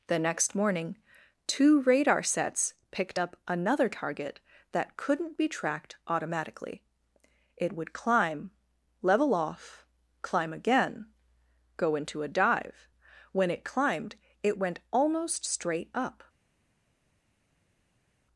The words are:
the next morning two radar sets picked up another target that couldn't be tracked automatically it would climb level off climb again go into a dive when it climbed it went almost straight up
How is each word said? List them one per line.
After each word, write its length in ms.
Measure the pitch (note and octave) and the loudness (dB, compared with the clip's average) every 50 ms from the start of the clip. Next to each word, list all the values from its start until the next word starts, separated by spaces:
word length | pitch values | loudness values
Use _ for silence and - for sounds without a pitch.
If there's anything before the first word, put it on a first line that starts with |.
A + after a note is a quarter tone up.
| _ | _
the 120 | - F3 E3 | 0 0 0
next 360 | D#3+ E3 E3+ - - - - | 0 0 0 0 -2 0 0
morning 420 | G3 G#3 G#3+ F#3 E3 E3 E3 F#3 _ _ _ - - - _ _ _ _ | 0 0 0 0 -2 -4 -6 -10 _ _ _ -20 -20 -20 _ _ _ _
two 340 | - - - C#4 D4 D4+ C#4+ | -8 2 6 8 8 8 8
radar 420 | B3+ B3+ B3 C4+ D4 C#4+ G3 D#3 - | 6 6 6 6 6 4 4 4 2
sets 500 | - - E3 D3+ - - - - - - _ _ _ | 0 0 0 -2 -2 -2 -2 -4 -4 -4 _ _ _
picked 280 | - - F#3 - - | -4 -4 -4 -2 -2
up 200 | F#3 F3 F3 - _ _ | -4 -4 -4 -6 _ _
another 420 | - F3+ F3 F3 G3+ C#4 D4 C4+ G#3 | -4 -2 0 2 0 2 2 2 0
target 500 | - - - D3 D3 - D3 C#3+ - - _ _ - - _ _ | 0 -4 -6 -6 -6 -6 -8 -8 -10 -12 _ _ -20 -20 _ _
that 260 | - F3+ - - _ | -2 -2 -2 -2 _
couldn't 400 | - - - C#4+ C#4+ F4 E4 D#4 | -8 0 0 0 0 0 -6 -2
be 100 | - D#4 | -2 -2
tracked 500 | D4+ - - - D#3 D3+ E3 - _ - _ _ | -2 -2 -4 -4 -4 -4 -4 -10 _ -20 _ _
automatically 760 | - E3 E3 D#3 D#3+ E3+ E3 D#3 - _ - - - - - _ _ _ _ _ _ _ _ _ _ _ _ _ _ _ | -2 -2 -2 -2 -2 -4 -4 -6 -6 _ -12 -12 -10 -12 -14 _ _ _ _ _ _ _ _ _ _ _ _ _ _ _
it 160 | - F3+ E3+ - | -4 -4 -4 -4
would 200 | E3 D#3+ - _ | -6 -8 -8 _
climb 580 | - - A3+ A#3 A#3 F#3 E3 D#3 D3 - F#3+ _ _ _ _ _ _ _ _ _ _ | -6 0 2 4 4 2 0 -2 -8 -10 -14 _ _ _ _ _ _ _ _ _ _
level 320 | - F3+ F#3+ A#3 D4+ C#4+ G#3+ | 2 4 4 4 4 2 2
off 520 | E3+ D#3 D#3 F3 - - - - - _ _ _ _ _ _ _ _ | 2 0 -2 -4 -10 -16 -20 -20 -20 _ _ _ _ _ _ _ _
climb 320 | - - - F3 D#3+ D#3+ D#3+ | -8 -2 -2 -2 -2 -2 -8
again 540 | D#3 - - B3+ B3+ F#3 - - - G#3+ - _ _ _ _ _ _ _ _ _ _ _ _ _ | -4 0 2 4 4 2 0 -4 -10 -16 -18 _ _ _ _ _ _ _ _ _ _ _ _ _
go 180 | - F3 D#3+ D3+ | -2 0 0 0
into 280 | D3 D3+ - - D3+ D3 | 0 -4 -6 -6 -6 -8
a 40 | |
dive 600 | C#3+ - F#3 F#3+ A3+ A3+ - - - - - - _ _ _ _ - - - - _ | -2 2 2 4 4 2 0 -2 -8 -16 -20 -20 _ _ _ _ -20 -20 -20 -20 _
when 200 | - F#3+ F#3+ F3 | 0 0 0 0
it 120 | E3 - _ | 0 -4 _
climbed 520 | - - B3+ C#4+ C4+ F3+ D3+ - G#3 - _ _ _ _ _ - | -6 -2 0 0 0 0 -4 -6 -10 -14 _ _ _ _ _ -2
it 160 | G#3 - | -2 0
went 220 | - F#3+ F3+ E3+ - _ _ | 0 -2 -4 -4 -8 _ _
almost 540 | - B3 C#4+ D#4 D#4+ D#4+ E4 D#4+ - - - | 0 2 2 2 0 -2 -2 -4 -6 -6 -4
straight 460 | - - - - F3 E3 E3 - _ - | -6 -6 -4 -2 -4 -4 -4 -6 _ -6
up 300 | A#3+ C4 - - _ - _ _ _ _ _ _ _ _ _ _ _ _ _ _ _ _ _ _ _ _ _ _ _ _ _ _ _ _ _ _ _ _ _ _ _ _ _ _ _ _ _ _ | -4 -4 -4 -8 _ -20 _ _ _ _ _ _ _ _ _ _ _ _ _ _ _ _ _ _ _ _ _ _ _ _ _ _ _ _ _ _ _ _ _ _ _ _ _ _ _ _ _ _